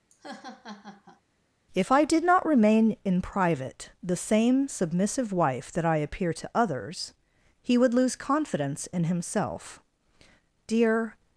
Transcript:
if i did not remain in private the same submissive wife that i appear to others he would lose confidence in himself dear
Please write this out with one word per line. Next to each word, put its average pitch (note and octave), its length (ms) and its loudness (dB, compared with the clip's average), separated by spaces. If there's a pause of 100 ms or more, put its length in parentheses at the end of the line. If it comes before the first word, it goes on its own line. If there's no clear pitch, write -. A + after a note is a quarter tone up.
(1700)
if F#3+ 180 0
i C#4+ 120 6
did D#4+ 200 2
not F4+ 220 4
remain A3 580 4
in F#3 180 0
private E3 680 -4 (120)
the F3+ 140 -2
same B3+ 520 2
submissive G3 640 -2
wife C#3 400 -2
that E3+ 140 -2
i D#3+ 120 2
appear D#3 360 -4
to - 180 -10
others D#3+ 640 -4 (480)
he A#3+ 160 2
would A#3+ 160 4
lose B3+ 220 2
confidence D#3 760 -4
in F3 120 -2
himself E3+ 760 -4 (840)
dear A3+ 520 0 (180)